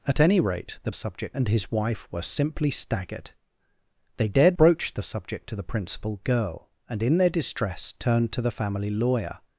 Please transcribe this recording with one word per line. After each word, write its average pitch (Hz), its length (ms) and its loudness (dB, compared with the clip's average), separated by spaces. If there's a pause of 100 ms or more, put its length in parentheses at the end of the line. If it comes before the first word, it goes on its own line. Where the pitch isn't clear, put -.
At 135 120 0
any 180 200 6
rate 95 440 -2
the 110 80 -4
subject - 460 -6
and 127 180 0
his 104 220 0
wife 110 400 -2
were 92 100 -4
simply 147 500 -2
staggered. - 600 -6 (840)
They 110 120 0
dared 151 280 6
broach 160 360 4
the 98 80 -6
subject - 460 -4
to 107 80 -8
the 98 80 -8
Principal 104 600 -4
Girl, 113 460 -2 (180)
and 110 140 -4
in 135 160 2
their 185 120 4
distress - 640 -2
turned 117 420 0
to 120 80 -2
the 117 100 0
family 101 380 -2
lawyer. 110 500 -2 (180)